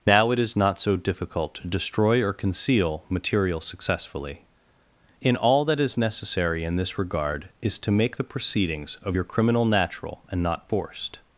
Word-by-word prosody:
Now 105 +3 +7
it 125 - +1
is 115 -1 +1
not 100 -1 +2
so 100 0 +2
difficult 90 - -4
to - - -10
destroy 110 +5 +2
or 100 -4 0
conceal 95 - +1
material 90 -2 0
successfully, 70 -2 -5 0.8
in 125 -1 +4
all 130 +4 +4
that 155 -1 +1
is 140 -4 +1
necessary 100 -7 0
in 85 +1 -3
this 90 +1 -2
regard 75 -6 -3
is - - 0
to - - -2
make 110 +4 +2
the 135 - -3
proceedings 95 - -1
of 95 -2 -2
your 90 -1 0
criminal 115 +3 +2
natural 100 -6 0
and 90 -2 -2
not 85 -1 -3
forced. - - -5
100 Hz, 170 wpm, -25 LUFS, 85-115 Hz, 0.8 s, Now